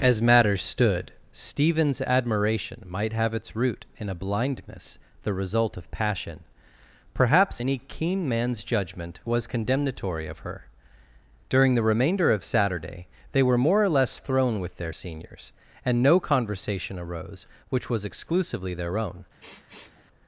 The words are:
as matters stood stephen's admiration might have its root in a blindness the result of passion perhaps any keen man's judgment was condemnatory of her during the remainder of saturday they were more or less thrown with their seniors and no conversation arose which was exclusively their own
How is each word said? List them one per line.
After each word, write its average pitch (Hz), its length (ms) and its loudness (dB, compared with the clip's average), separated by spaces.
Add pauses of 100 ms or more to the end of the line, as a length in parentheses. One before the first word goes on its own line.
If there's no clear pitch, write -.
as 127 180 2
matters 117 440 4
stood 98 480 0 (200)
stephen's 151 680 0
admiration 113 880 0
might 104 240 -2
have 113 220 0
its - 200 -8
root 120 300 -2 (120)
in 104 120 -6
a 95 60 -4
blindness 101 800 -4 (240)
the 104 120 -2
result 98 440 0
of - 140 -12
passion 95 480 -4 (760)
perhaps 143 480 2
any 131 200 0
keen 175 500 -4
man's 117 340 -2
judgment 87 640 -4
was 117 240 0
condemnatory 110 800 -2
of 82 120 -10
her - 280 -10 (800)
during 131 260 6
the 117 80 4
remainder 131 480 2
of 107 140 2
saturday 87 640 -2 (240)
they 135 100 4
were 123 160 4
more 185 240 2
or 196 60 2
less 135 320 2
thrown 127 400 0
with 90 160 -6
their 82 160 -6
seniors - 640 -10 (320)
and 120 160 2
no 156 180 6
conversation 104 800 -2
arose 87 480 -8 (240)
which - 180 -2
was 110 160 0
exclusively 104 680 -2
their 87 240 -2
own 87 260 -6 (1040)